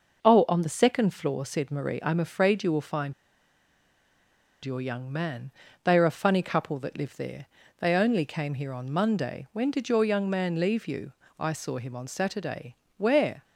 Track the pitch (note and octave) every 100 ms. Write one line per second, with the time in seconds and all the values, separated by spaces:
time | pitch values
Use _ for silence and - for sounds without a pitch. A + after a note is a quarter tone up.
0 | _ _ A3 A3 - F3 E3 - B3 -
1 | G#3 - D3+ C3+ C3+ - C#3 C#3+ C3+ B2+
2 | D3 E3 D#3+ - F#3+ G#3 F#3 D3+ - D#3
3 | C#3+ C3+ _ _ _ _ _ _ _ _
4 | _ _ _ _ _ _ C3+ B2+ B2+ B2
5 | C3 D3 E3+ A#2+ C3 _ - _ - F3
6 | E3+ - G3 F#3+ - E3 - C#3+ C3+ -
7 | C#3+ - B2+ B2+ C#3+ _ - _ F3 F3
8 | A3+ A3 D3 - D3 C3+ C#3 B2+ B2+ D#3
9 | A3 G#3 B2 - C3+ A3 C4+ C#4 A#3+ A#3
10 | A3 G3+ G3 F#3+ F#3 E3 F3+ A3 - C#3
11 | C3+ _ _ - D#3 D#3 - B2+ B2 B2
12 | B2+ - F#3+ G#3 D#3+ A2+ - - _ _
13 | G#3 D4 F3 - _